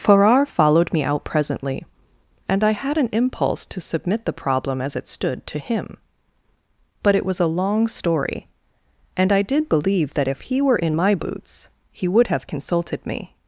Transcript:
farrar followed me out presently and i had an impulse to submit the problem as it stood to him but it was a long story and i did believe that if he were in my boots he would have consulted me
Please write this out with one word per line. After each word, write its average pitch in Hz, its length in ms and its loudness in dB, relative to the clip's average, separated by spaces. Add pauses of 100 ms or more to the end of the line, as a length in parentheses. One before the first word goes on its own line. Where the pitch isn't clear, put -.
farrar 214 460 6
followed 156 440 4
me 156 120 0
out 147 200 -2
presently 139 640 -2 (640)
and 196 140 2
i 214 80 4
had 277 260 -2
an 277 140 2
impulse 208 560 -2
to - 120 -8
submit 175 460 -2
the 156 80 -2
problem 131 480 -2
as 135 140 -6
it 123 120 -6
stood - 380 -4
to - 140 -8
him - 380 -6 (1040)
but 202 100 4
it 196 100 0
was 185 160 -4
a 175 60 2
long 190 420 0
story - 600 -4 (680)
and 185 160 2
i 202 120 2
did 302 260 -2
believe 170 460 0
that 143 120 0
if 139 140 -4
he 254 180 -2
were 277 160 2
in 156 220 0
my 190 200 2
boots - 520 -8 (240)
he - 160 -6
would 208 220 4
have 143 180 -2
consulted 160 580 -4
me - 300 -8 (140)